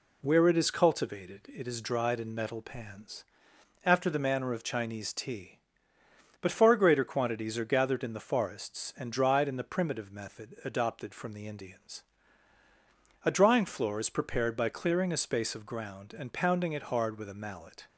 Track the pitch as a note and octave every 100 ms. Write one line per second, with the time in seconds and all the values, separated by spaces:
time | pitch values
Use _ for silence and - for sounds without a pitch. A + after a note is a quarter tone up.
0 | _ _ C#3 E3 E3+ E3 D#3 - E3+ -
1 | - G2+ F2+ G2 - C4 B2 A#2 A2 A#2+
2 | A#2 A#2+ A2 A2+ A2 A2+ - B2 G#2+ G2
3 | A2 - - _ _ - _ _ F3+ F3+
4 | F3+ D3 C3+ C3+ B2+ A#2 - B2+ A#2 A2+
5 | G2+ - - A2 F2+ - _ _ _ _
6 | _ - _ _ F3+ - A3+ A3+ F#3 C#3
7 | B2+ C#3 B2 A2 A2 A2+ A2+ C3 C3 C3
8 | B2 A2 - C3+ G2 G#2 - - - -
9 | B2 A#2 C3 C#3 C#3+ B2+ - - E3 A#2+
10 | G2 G2+ G2 - A2 - C3+ A#2+ A#2 -
11 | G#2+ - A#2 G#2 G#2+ G#2 F#2+ F#2+ - -
12 | _ _ _ _ _ _ _ _ _ _
13 | _ _ E3+ D3 G3+ B3 F#3+ - A2 G#2
14 | A2 - D3 B2+ A#2 A2+ A2+ - E3+ E3+
15 | F#3 D#3 - A#2+ A2+ A2+ G#2+ A#2 G#2+ G2
16 | G#2 A3 B2+ - F3+ F3+ F3 D3 - A#2+
17 | A2+ G#2+ G2+ G2+ G#2 F#2 E2 - -